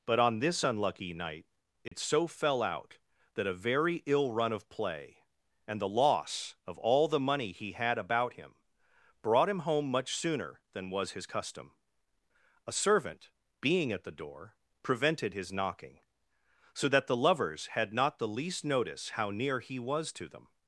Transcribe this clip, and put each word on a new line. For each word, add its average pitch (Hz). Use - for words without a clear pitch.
But 117
on 117
this 165
unlucky 101
night 82
it 107
so 165
fell 143
out 85
that 101
a 95
very 135
ill 143
run 113
of 107
play, 78
and 107
the 98
loss 107
of 85
all 135
the 147
money 135
he 101
had 117
about 117
him, 73
brought 127
him 196
home 151
much 131
sooner 120
than 92
was 95
his 92
custom: -
a 117
servant 143
being 151
at 98
the 90
door, 76
prevented 127
his 92
knocking; 92
so -
that 135
the 127
lovers 120
had 110
not 135
the 117
least 139
notice 120
how 107
near 123
he 131
was 143
to 82
them. 62